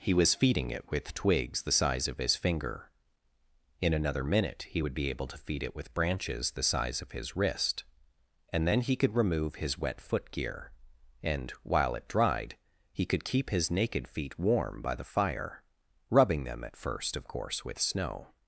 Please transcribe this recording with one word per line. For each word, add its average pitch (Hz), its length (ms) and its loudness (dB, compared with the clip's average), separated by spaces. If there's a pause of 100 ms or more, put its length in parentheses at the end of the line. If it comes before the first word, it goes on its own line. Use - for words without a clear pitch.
He 92 120 4
was 87 180 6
feeding 71 380 2
it - 180 -8
with - 240 -4
twigs 73 480 2
the 73 100 -4
size 65 360 2
of 65 100 -6
his - 180 0
finger. 76 540 -2 (880)
In 85 140 6
another 73 300 2
minute 87 440 0
he - 140 0
would 71 160 0
be 71 140 0
able 64 180 -4
to - 100 -12
feed 71 240 -6
it 64 140 -6
with - 180 -10
branches 85 600 -2
the - 100 -4
size 62 380 0
of - 100 -12
his - 240 -8
wrist, - 480 0 (720)
and 80 120 2
then 95 160 4
he 131 140 0
could 117 220 2
remove 82 400 2
his 73 200 -2
wet 69 220 -4
foot - 320 -4
gear, - 400 -6 (500)
and, 71 300 -2 (140)
while 67 320 2
it - 100 -12
dried, 67 480 0 (380)
he 92 120 0
could - 200 -2
keep - 240 0
his 87 220 0
naked 87 360 0
feet - 320 -8
warm 73 420 0
by 62 140 -2
the 58 80 -8
fire, - 600 -2 (440)
rubbing 95 360 4
them 58 180 -8
at 55 140 -12
first, - 400 -6
of 67 100 -8
course, - 380 -6
with 60 160 -8
snow. 60 480 -4 (180)